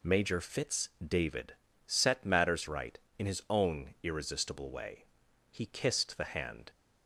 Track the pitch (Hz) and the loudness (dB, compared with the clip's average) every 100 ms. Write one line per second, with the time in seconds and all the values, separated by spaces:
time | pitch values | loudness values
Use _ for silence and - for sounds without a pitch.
0 | 85 98 101 90 - - - - - _ | 4 2 4 -2 -2 -4 -2 -4 -6 _
1 | 85 90 80 62 - - _ _ - - | 0 2 2 -2 -10 -18 _ _ -4 2
2 | 131 127 101 90 87 85 - 73 60 - | 2 2 4 4 6 2 -2 -6 -6 -12
3 | _ - 101 95 - 107 95 76 - - | _ -4 -2 -2 2 4 4 2 -6 -6
4 | 87 78 73 71 - 71 67 64 53 - | -4 -2 -4 -4 -4 -4 -6 -8 -8 -12
5 | _ _ _ _ _ - 113 - 131 - | _ _ _ _ _ -10 -8 -2 0 0
6 | - - - - 62 57 - _ _ _ | -2 -4 -6 -4 -6 -10 -18 _ _ _